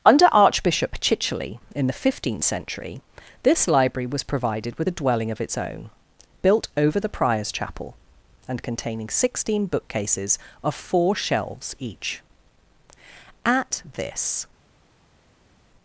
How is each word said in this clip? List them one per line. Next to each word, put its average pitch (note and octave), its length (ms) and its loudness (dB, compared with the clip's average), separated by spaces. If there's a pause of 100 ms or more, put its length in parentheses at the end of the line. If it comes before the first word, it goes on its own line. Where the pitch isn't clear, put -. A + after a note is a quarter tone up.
Under D4 280 10
Archbishop - 680 4
Chicheley, - 600 -2 (160)
in C#3+ 100 0
the B2+ 80 0
fifteenth - 500 -2
century, - 600 -6 (400)
this D#4+ 240 4
library C3 400 2
was C3+ 160 -4
provided A#2 560 -4
with D#3+ 100 0
a F#3 60 0
dwelling A#2+ 400 0
of G#2+ 80 -6
its - 180 -2
own, A2 320 -8 (500)
built G3+ 360 2
over D3+ 240 2
the B2+ 80 -4
Prior's A2+ 420 0
Chapel, - 460 -8 (520)
and B2 140 -4
containing A2+ 460 -6
sixteen G#3 580 -2
bookcases G2+ 720 -2 (240)
of D3 140 -2
four F3+ 400 0
shelves - 640 -4
each. - 420 -8 (1200)
At - 380 -2 (140)
this - 500 -6 (1400)